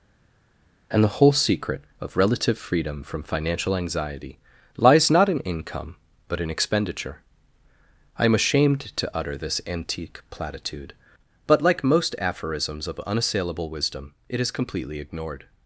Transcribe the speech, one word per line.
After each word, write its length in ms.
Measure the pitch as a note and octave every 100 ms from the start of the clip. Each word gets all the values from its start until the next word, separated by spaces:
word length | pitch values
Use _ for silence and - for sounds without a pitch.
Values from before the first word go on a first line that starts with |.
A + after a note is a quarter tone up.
| _ _ _ _ _ _ _ _ _
And 100 | A2
the 180 | G#2+ -
whole 120 | C#3+
secret 500 | C#3 - F#2+ - - _ _
of 160 | - F2+
relative 400 | G2 A#2+ - A2+
freedom 440 | - F2 D2+ D2
from 220 | - D#2
financial 540 | D2+ D#2 D#2 E2+ - F#2
anxiety 600 | F2 E2 D2+ C#2+ C2+ - _ _ _ -
lies 340 | A#2+ D#3 -
not 200 | D#3+ G3
in 100 | D#3+
income, 560 | F#2 E2 - C#2+ D#2 - _ _ _
but 140 | E2+
in 80 | E2
expenditure. 720 | D#2+ - G#2+ G2+ - - - _ _ _ _ _ _ _ _ _ -
I 60 | A2+
am 80 |
ashamed 460 | A2 - C#3 C#3+ C#3 - -
to 120 | -
utter 240 | E2 D#2 C#2+
this 240 | D#2 - -
antique 540 | F2 D#2+ - E2 - _
platitude. 640 | - D2+ C2+ - D2 C#2 - _ _ _ _ -
But, 140 | D3+
like 220 | E3 F3
most 300 | C3 E3 - -
aphorisms 680 | F#2 - D#2+ D2+ - D#2 E2
of 120 | D2+
unassailable 680 | E2 A2 - G2+ F2 E2 D#2+
wisdom, 420 | D2+ D2 C#2 D2 _ _
it 120 | A#2+
is 120 | B2
completely 480 | - B2 F#2 C2+ D2+
ignored. 460 | D2 E2 D#2+ C#2 - _